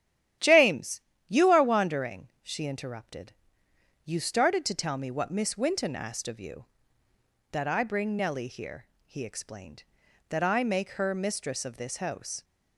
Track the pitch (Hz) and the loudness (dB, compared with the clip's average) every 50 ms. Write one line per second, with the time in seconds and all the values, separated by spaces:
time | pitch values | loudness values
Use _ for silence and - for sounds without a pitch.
0 | _ _ _ _ _ _ _ _ - - 320 330 269 220 151 117 - - - - | _ _ _ _ _ _ _ _ 6 10 10 10 10 8 4 0 -6 -8 -10 -12
1 | _ _ _ _ _ _ 180 269 359 370 349 320 285 240 233 214 190 175 151 139 | _ _ _ _ _ _ 4 6 8 8 8 8 6 6 4 2 2 0 -2 -4
2 | 131 120 107 92 95 - _ _ _ - - - 156 143 139 - - 131 120 113 | -4 -6 -8 -12 -18 -20 _ _ _ -12 -8 -6 -6 -6 -6 -6 -8 -10 -10 -12
3 | - _ - 82 95 107 _ _ _ _ _ _ _ _ _ _ _ _ _ _ | -14 _ -14 -14 -14 -14 _ _ _ _ _ _ _ _ _ _ _ _ _ _
4 | _ 151 165 165 - - - 233 254 339 403 370 294 - 196 - - 160 139 135 | _ -4 -4 -4 -4 -2 2 4 4 4 4 0 -2 -2 -4 -4 -4 -4 -4 -4
5 | 135 127 123 147 123 - 175 202 220 - - 196 240 320 392 370 - 175 127 82 | -6 -6 -4 -4 -4 -2 -2 -2 -2 -2 -2 0 0 0 0 -2 -4 -4 -4 -6
6 | - 110 117 - - - 113 113 98 78 65 78 - _ _ _ _ _ _ _ | -8 -8 -8 -8 -8 -8 -10 -10 -12 -12 -12 -14 -16 _ _ _ _ _ _ _
7 | _ _ _ _ _ _ _ _ _ _ - 151 143 147 160 202 240 214 208 202 | _ _ _ _ _ _ _ _ _ _ -4 -4 -2 0 0 0 -2 -2 -2 -2
8 | 208 214 208 208 196 170 143 131 120 127 - - 104 67 73 76 - _ _ _ | -2 -2 -2 -2 -2 -2 -2 -4 -6 -8 -8 -10 -10 -10 -10 -14 -18 _ _ _
9 | _ _ - 147 123 104 - - - - 107 101 92 80 76 - _ _ _ _ | _ _ -10 -8 -8 -8 -8 -12 -12 -12 -14 -14 -14 -16 -18 -20 _ _ _ _
10 | _ _ _ _ _ _ 160 160 175 180 202 240 254 233 190 185 196 - - - | _ _ _ _ _ _ -2 0 0 2 2 2 0 2 0 0 -2 -4 -4 -2
11 | 196 190 190 190 185 208 208 - - 147 135 - - 131 117 - 120 120 - - | -2 -2 0 -2 -2 -4 -4 -4 -6 -6 -6 -6 -8 -8 -8 -8 -8 -8 -6 -6
12 | 190 165 113 95 - - - - _ _ _ _ _ _ _ | -6 -6 -6 -8 -10 -12 -12 -12 _ _ _ _ _ _ _